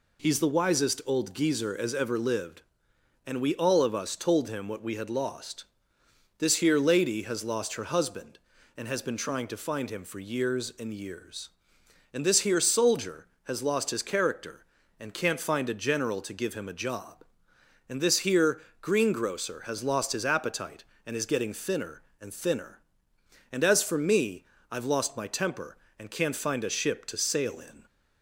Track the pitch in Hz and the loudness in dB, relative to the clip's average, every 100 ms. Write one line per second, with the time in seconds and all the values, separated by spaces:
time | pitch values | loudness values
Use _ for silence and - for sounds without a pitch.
0 | _ _ 156 135 156 156 185 147 135 - | _ _ 0 2 2 2 2 2 2 0
1 | - 135 98 95 156 123 110 98 117 135 | 0 0 0 0 0 0 -2 -2 -2 -2
2 | 123 117 120 117 85 82 _ _ _ _ | 0 0 2 0 -2 -14 _ _ _ _
3 | _ _ - 131 135 170 175 180 127 107 | _ _ -8 -2 -2 2 4 6 4 0
4 | 92 - - 170 107 107 101 110 113 110 | -6 -4 4 4 2 -6 -6 -6 -6 -6
5 | 107 123 131 80 - - - _ _ _ | -4 -4 -4 -8 -14 -14 -16 _ _ _
6 | _ _ _ _ 156 - 165 151 143 175 | _ _ _ _ 2 6 6 6 6 6
7 | 160 110 104 113 110 113 101 - 104 170 | 4 0 -4 -6 -2 -4 -4 -6 0 0
8 | 139 95 - - _ _ _ - 120 131 | 0 -4 -14 -20 _ _ _ -12 -6 -4
9 | - 113 - 131 117 110 - 147 117 104 | -4 -4 -2 -4 -4 -6 -4 -4 -4 -8
10 | 90 101 98 123 127 127 117 - 113 104 | -10 -12 -6 0 0 0 -4 -8 -8 -6
11 | 98 87 - - - _ _ _ _ _ | -8 -10 -12 -14 -14 _ _ _ _ _
12 | _ 127 156 190 202 175 - - 240 226 | _ -2 2 2 4 4 4 6 6 4
13 | 95 76 - _ - 123 139 139 - 117 | -2 -12 -20 _ -6 -2 0 0 -2 -4
14 | - 196 175 - 82 - _ _ _ _ | -2 2 2 0 -10 -16 _ _ _ _
15 | 113 - 175 160 - 151 123 107 113 147 | -12 -2 0 0 0 0 0 -2 0 2
16 | 123 98 - 98 117 104 98 87 120 113 | 0 -2 -6 -4 -4 -4 -10 -6 -6 -6
17 | - - - _ _ _ _ _ - 131 | -10 -20 -20 _ _ _ _ _ -10 -2
18 | 170 - 190 180 156 139 - _ 156 208 | 2 2 4 6 4 2 -12 _ 0 4
19 | 220 135 110 87 - 80 - 110 131 139 | 4 2 -2 -4 -8 -8 -8 -4 0 0
20 | 117 113 127 156 123 - 90 80 - _ | 0 -2 2 0 0 -6 -8 -12 -20 _
21 | - 117 107 139 113 107 - 180 85 76 | -8 -6 0 0 0 -4 -4 -4 -4 -12
22 | _ _ 104 - 175 139 - - _ _ | _ _ -16 -6 -2 -2 -6 -20 _ _
23 | _ _ _ - _ 127 170 202 - 156 | _ _ _ -20 _ 2 4 4 4 0
24 | 156 208 113 90 _ _ _ 123 123 143 | 4 4 2 -4 _ _ _ -6 2 2
25 | - - 101 - 190 - 76 - _ - | 2 -4 -6 -2 -2 -2 -12 -14 _ -18
26 | 107 - 156 131 151 131 107 - 147 - | -12 -2 -2 0 -2 -2 -2 0 -2 -2
27 | - 110 - 147 123 - - - _ _ | -6 -4 -2 0 -2 -4 -16 -20 _ _
28 | _ _ | _ _